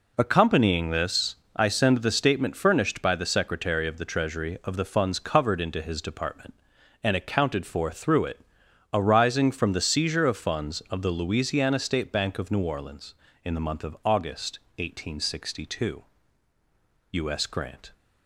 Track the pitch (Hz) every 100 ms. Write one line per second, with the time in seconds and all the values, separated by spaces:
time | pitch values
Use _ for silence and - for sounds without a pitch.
0 | _ - 120 175 220 165 107 85 82 82
1 | 87 - - - _ - 107 - 131 127
2 | 113 - 139 139 131 - 190 170 101 -
3 | 92 87 90 104 90 85 92 80 80 80
4 | 85 87 80 80 80 95 - 92 95 107
5 | 95 92 - 156 123 90 82 80 78 78
6 | - - 78 - - _ _ _ _ _
7 | 110 92 - - 139 101 82 87 80 -
8 | - 151 73 - _ _ _ _ _ 104
9 | 101 107 120 127 135 - 107 92 - 147
10 | 160 160 151 107 92 78 76 80 - 95
11 | 95 85 87 113 127 143 135 135 - 131
12 | 101 104 98 - 95 104 87 71 69 73
13 | - _ _ _ 87 80 80 78 82 -
14 | 110 107 76 - - - _ - 85 -
15 | 82 76 - 78 - - 76 - 110 69
16 | _ _ _ _ _ _ _ _ _ _
17 | _ 87 76 73 - - 65 62 - _
18 | _ _